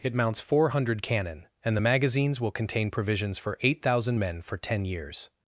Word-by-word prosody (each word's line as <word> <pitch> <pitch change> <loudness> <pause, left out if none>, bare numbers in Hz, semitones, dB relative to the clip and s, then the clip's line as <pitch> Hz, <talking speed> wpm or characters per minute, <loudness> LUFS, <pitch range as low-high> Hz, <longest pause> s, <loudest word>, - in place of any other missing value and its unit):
It 130 -2 -2
mounts 115 -3 +2
four 150 +9 +3
hundred 120 -8 0
cannon, 95 -10 -2 0.2
and 115 -1 0
the 105 - +1
magazines 135 +3 +3
will 110 -4 -1
contain 110 -1 -1
provisions 105 -2 -1
for 105 -2 -4
eight 145 +5 +3
thousand 120 -3 +2
men 85 -4 -3
for 95 - -8
ten 105 0 -2
years. 85 -6 -7
115 Hz, 195 wpm, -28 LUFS, 100-125 Hz, 0.2 s, four